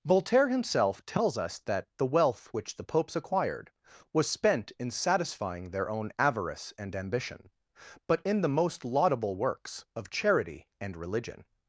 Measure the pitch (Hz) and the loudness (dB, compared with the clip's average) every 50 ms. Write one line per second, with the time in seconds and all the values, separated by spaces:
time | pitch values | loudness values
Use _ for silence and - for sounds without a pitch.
0 | _ 147 185 190 185 - 220 254 285 254 254 262 233 - - 135 107 98 98 - | _ 4 4 4 4 4 4 4 6 4 2 -2 -2 0 2 2 2 2 0 -4
1 | _ - - 190 233 190 120 110 87 87 - - _ - 101 95 - _ _ - | _ -2 0 2 2 2 0 0 -4 -4 -6 -8 _ -2 -2 -2 -4 _ _ -2
2 | 139 127 139 165 160 139 117 - - - - 113 - - - - 107 - - 160 | -2 2 4 4 4 4 2 -2 -14 -8 -8 -8 -6 -6 -12 -12 -10 0 0 0
3 | 156 - - 165 - - 185 190 156 92 73 - - - _ _ _ _ - - | 0 0 -4 -6 -6 -2 -2 -2 0 -2 -4 -6 -10 -16 _ _ _ _ -20 -20
4 | _ _ - 160 151 - - - - 214 185 123 104 - - - 123 123 110 - | _ _ 0 0 0 0 -2 2 2 2 2 2 -2 -8 -8 -6 -6 -6 -4 -2
5 | - 175 185 196 170 - - - 104 92 87 90 92 90 92 95 95 90 107 110 | 0 2 2 2 0 -2 -4 -6 -4 -4 -4 -6 -8 -4 -2 -2 -2 -2 -2 -4
6 | 107 107 - - 131 143 120 110 90 80 71 - - - - - 101 98 90 95 | -6 -6 -2 2 2 2 2 0 -4 -4 -6 -8 -12 -16 -12 -10 -8 -6 -6 -6
7 | 92 98 98 127 - - - - - - _ _ _ _ _ - - - - - | -4 -2 -2 -2 -2 -6 -12 -14 -18 -20 _ _ _ _ _ -20 -20 -20 -20 -20
8 | _ - 165 165 _ 190 214 208 180 147 135 151 175 170 - - - 123 123 139 | _ 0 0 2 _ 0 0 2 2 2 2 2 2 0 -2 -6 -8 -2 2 4
9 | 170 185 139 120 110 101 95 92 117 131 - - _ - - - - _ _ 120 | 4 4 4 2 0 -2 -2 0 -2 -2 -2 -4 _ -16 -16 -16 -16 _ _ -12
10 | 101 - - - - 208 196 143 92 85 73 69 _ _ _ _ 101 101 87 82 | -12 -8 -8 0 2 4 4 4 2 -2 -10 -14 _ _ _ _ -10 -8 -8 -8
11 | 82 90 101 117 - - - - - _ _ _ _ | -6 -4 -4 -4 -4 -6 -14 -14 -20 _ _ _ _